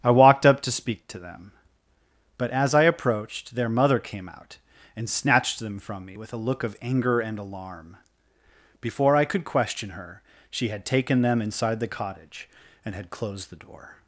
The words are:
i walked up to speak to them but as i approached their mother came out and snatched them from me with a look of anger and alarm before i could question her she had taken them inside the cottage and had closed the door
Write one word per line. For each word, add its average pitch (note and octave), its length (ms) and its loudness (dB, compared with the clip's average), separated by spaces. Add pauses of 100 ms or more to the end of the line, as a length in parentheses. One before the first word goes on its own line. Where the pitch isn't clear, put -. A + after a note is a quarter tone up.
i B2 80 4
walked C3 340 8
up C#3 180 8
to B2 80 -4
speak - 380 -8
to F#2+ 100 -14
them F2 320 -16 (840)
but B2 140 -4
as C3 220 0
i D3+ 100 6
approached A#2+ 680 -2
their A#2+ 160 -2
mother B2 300 4
came G2 280 -10
out - 300 -20 (380)
and A2+ 140 -6
snatched - 500 2
them G2+ 200 -8
from F#2+ 260 -12
me F#2+ 120 -18
with G#2+ 180 -14
a A#2+ 40 -8
look A#2+ 260 -4
of G#2+ 180 -6
anger B2 380 0
and A2 180 -4
alarm F#2 600 -12 (840)
before C#3 360 2
i D3 80 4
could - 180 -2
question A2 480 -2
her F2+ 300 -16 (300)
she A#2 180 -4
had G#2 160 -8
taken C3 360 2
them A#2+ 200 2
inside A2 400 -2
the A#2 60 -2
cottage F#2 600 -12 (360)
and G#2 100 -8
had G2 160 -12
closed G2 400 -8
the F2 60 -16
door - 400 -20 (100)